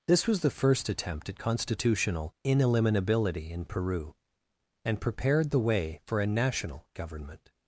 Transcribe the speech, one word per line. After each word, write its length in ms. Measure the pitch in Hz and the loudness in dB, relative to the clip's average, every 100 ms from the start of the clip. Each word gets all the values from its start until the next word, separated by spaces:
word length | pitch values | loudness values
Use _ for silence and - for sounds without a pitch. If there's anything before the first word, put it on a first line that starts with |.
| - | 4
This 180 | 175 - | 2 4
was 140 | 202 | 2
the 80 | 147 | 0
first 400 | - 135 131 - | 2 2 2 0
attempt 400 | 98 - 80 - | -4 -4 -6 -8
at 100 | 95 | -6
Constitutional 960 | 117 117 - 113 120 107 - 85 80 _ | -2 -2 -2 0 0 0 0 -2 -6 _
ineliminability 1040 | 135 135 127 117 110 104 92 113 101 80 78 | 0 2 4 4 4 2 2 2 2 -2 -6
in 140 | 85 | -8
Peru, 500 | 82 98 90 90 76 - _ _ _ _ _ _ | -6 -4 -2 -2 -6 -16 _ _ _ _ _ _
and 160 | 117 107 | -4 -2
prepared 500 | 117 - 131 151 151 | -2 -2 0 2 2
the 80 | 139 | 0
way 400 | 113 107 80 82 | 2 0 -2 -8
for 160 | - 107 | -4 -2
a 60 | 104 | 0
National 600 | 107 131 - 85 71 _ | 0 0 -2 -8 -10 _
Government. 580 | - 80 78 71 69 _ _ | -10 -8 -8 -12 -14 _ _